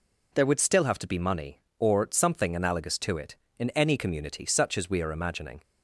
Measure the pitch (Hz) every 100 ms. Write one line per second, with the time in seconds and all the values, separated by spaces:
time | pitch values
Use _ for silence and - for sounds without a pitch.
0 | _ _ _ - 135 143 - 190 139 101
1 | - 87 90 90 71 - _ _ 110 101
2 | 107 - 175 165 92 85 90 85 78 -
3 | - 82 - - _ _ 123 151 151 139
4 | 98 78 76 - - - 147 - 90 92
5 | 80 78 87 85 73 65 _ _